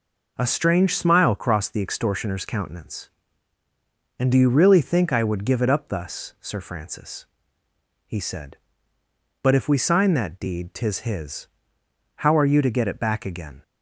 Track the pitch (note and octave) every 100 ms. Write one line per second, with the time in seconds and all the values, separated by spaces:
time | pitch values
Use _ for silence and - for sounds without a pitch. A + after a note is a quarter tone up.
0 | _ _ _ - B2 - E3 F3 F#3 -
1 | E3+ F3 D#3 G2+ - G#2+ - G#2+ G2 -
2 | G#2+ G2 G#2+ F#2+ - G#2+ F#2+ E2+ D2+ -
3 | - _ _ _ _ _ _ _ _ _
4 | _ - B2+ B2+ B2+ B2+ F#3+ F#3+ - F3
5 | F3 A#2+ A2+ G#2 G#2 B2+ B2 D3 _ F#2
6 | E2+ - - _ - G#2 - E2+ D#2+ -
7 | - - - _ _ _ _ _ _ _
8 | _ G#2+ - F2 C#2 - _ _ _ _
9 | _ _ _ _ C3+ C3 C3+ C#3 - F3
10 | G3+ D3+ F#2+ E2 F#2+ F2 F2 - A2 -
11 | A#2+ F#2+ D2 - - _ _ _ _ _
12 | _ _ D3+ D#3 C#3+ D3 C3 A#2 G#2+ -
13 | A2+ G#2+ G2 F2 D#2 C2+ _ _